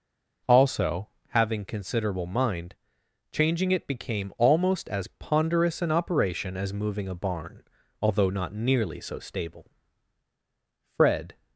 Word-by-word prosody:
Also, 125 - +4 0.2
having 110 -3 +1
considerable 100 -2 -3
mind, 90 -4 -2 0.6
changing 170 +4 +2
it 185 - 0
became 115 -7 -4
almost 170 +9 +4
as 100 0 -4
ponderous 165 +6 +1
an 170 - 0
operation 145 - 0
as 95 +1 -3
moving 105 -1 -3
a 95 - -4
barn, 90 -3 -6 0.4
although 105 -3 +3
not 95 +1 -4
nearly 115 -4 0
so - - -7
stable. 85 - -8 1.1
(Fred - - +2
110 Hz, 115 wpm, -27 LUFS, 95-145 Hz, 1.1 s, Also